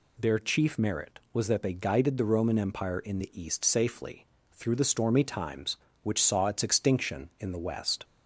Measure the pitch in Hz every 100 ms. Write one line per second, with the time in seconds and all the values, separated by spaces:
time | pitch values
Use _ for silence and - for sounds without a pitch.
0 | _ - 113 110 - - 151 - 107 80
1 | 80 - _ 117 104 107 98 90 98 110
2 | 135 131 107 110 113 110 98 - 95 90
3 | 104 98 95 - 80 - - 120 117 -
4 | - - _ _ _ - 117 120 135 -
5 | 113 127 139 - 78 67 69 - _ _
6 | 104 104 - 101 98 104 110 - 139 131
7 | - 71 - _ 98 90 85 76 - -
8 | - _